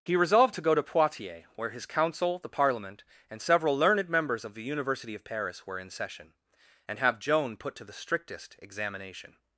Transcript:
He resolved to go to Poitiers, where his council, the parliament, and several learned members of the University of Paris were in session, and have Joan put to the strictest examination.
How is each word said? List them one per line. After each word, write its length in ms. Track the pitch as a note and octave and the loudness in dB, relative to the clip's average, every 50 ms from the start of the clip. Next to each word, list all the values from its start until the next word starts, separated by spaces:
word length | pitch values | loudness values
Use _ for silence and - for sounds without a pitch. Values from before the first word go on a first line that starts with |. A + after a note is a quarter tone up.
| _ | _
He 120 | - F3 | 2 2
resolved 400 | F3+ F3 D#3 G3 A3+ C4 A#3 - | 2 4 6 8 8 8 6 4
to 60 | - | 0
go 120 | D3+ D#3+ D#3 | 2 4 4
to 80 | D3+ | 4
Poitiers, 640 | C#3 - - E3 D#3 D3+ - - G#2+ F2+ E2+ E2 - _ _ | 2 2 2 4 4 4 2 -6 -10 -10 -10 -12 -16 _ _
where 140 | - A2+ A2 | -6 -6 -6
his 160 | G#2+ A#2+ - | -6 -8 -12
council, 540 | - - D#3 D#3+ E3 D#3+ - F3+ F3 F3 F3+ | -4 0 0 0 0 0 -2 -2 -2 -2 -4
the 100 | - - | -8 -10
parliament, 540 | - - C#3+ C#3 B2 A2 G2+ F#2+ G2+ - - _ - - _ _ | 0 2 2 2 2 0 -6 -10 -14 -16 -20 _ -20 -20 _ _
and 100 | A2 A2 | -14 -8
several 360 | - - E3+ E3+ D#3 D#3 C#3 | 2 4 4 4 4 2 4
learned 320 | C#3 D#3 F#3 G#3 G3+ F#3+ E3+ | 4 4 4 4 4 0 0
members 340 | E3 E3 D#3 C#3 A#2+ A2 - | 0 0 0 0 -2 -4 -4
of 120 | A2 G2+ | -10 -12
the 80 | A2 A2 | -10 -8
University 500 | B2+ D3 D3 C3+ C3+ C3+ - - A#2 G#2+ | -6 -4 -4 -2 -2 -4 -4 -6 -10 -12
of 100 | G#2 _ | -12 _
Paris 440 | - A#2 A2 G#2 F#2 F2+ - - | -8 -6 -4 -4 -4 -6 -10 -12
were 100 | - F#2+ | -10 -10
in 140 | F#2 F#2 F#2 | -8 -10 -12
session, 420 | - - G#2+ F#2+ - - D#2 D#2+ _ _ _ _ _ _ _ _ _ _ _ | -8 -8 -8 -8 -8 -16 -18 -20 _ _ _ _ _ _ _ _ _ _ _
and 120 | - G#2+ A2 | -10 -6 2
have 200 | C3 B2 A#2 G#2+ | 2 2 2 2
Joan 380 | - C#3+ D3+ D#3 D3 A#2+ A2 | 0 2 2 2 2 -2 -6
put 180 | - - C#3 - | -8 -8 -10 -10
to 100 | - A2 | -10 -16
the 80 | G2 - | -16 -14
strictest 600 | - - - E3+ E3 _ - F#2+ E2+ - - - - | -16 -4 -4 -4 -4 _ -10 -14 -14 -14 -20 -18 -20
examination. 760 | - F#2+ F#2+ G2+ G#2+ G2+ G2 F#2+ G2 F#2+ F2+ - - - _ _ _ _ _ | -20 -14 -8 -6 -6 -6 -6 -8 -12 -12 -14 -16 -18 -18 _ _ _ _ _